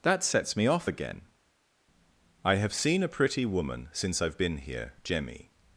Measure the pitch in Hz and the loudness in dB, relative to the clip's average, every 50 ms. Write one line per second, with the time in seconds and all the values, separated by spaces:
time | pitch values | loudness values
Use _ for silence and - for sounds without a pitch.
0 | - 165 190 180 - - - 107 - - - 107 107 123 160 175 - - 78 - | 4 2 2 2 0 2 2 0 0 0 0 2 2 4 2 2 0 -4 -4 -4
1 | 71 58 - - - - _ _ _ _ _ _ _ _ _ _ _ _ _ _ | -8 -8 -8 -12 -16 -20 _ _ _ _ _ _ _ _ _ _ _ _ _ _
2 | _ _ _ _ _ _ _ _ - 92 98 98 104 104 - - - 147 170 190 | _ _ _ _ _ _ _ _ 2 2 4 4 2 0 -2 0 2 2 2 2
3 | 190 - - - 139 131 - 135 127 110 95 90 76 67 62 60 62 - - - | 0 -2 2 2 2 2 2 0 0 0 0 0 0 -2 -4 -8 -10 -10 -8 -4
4 | - 92 85 - 87 80 - - 92 87 80 71 67 69 64 58 57 58 - - | -2 -2 0 0 0 -2 0 0 0 0 0 -4 -6 -8 -8 -8 -8 -10 -12 -14
5 | - - 87 80 71 60 60 - - _ _ _ _ _ _ | -4 -2 -2 -2 -2 -4 -10 -14 -18 _ _ _ _ _ _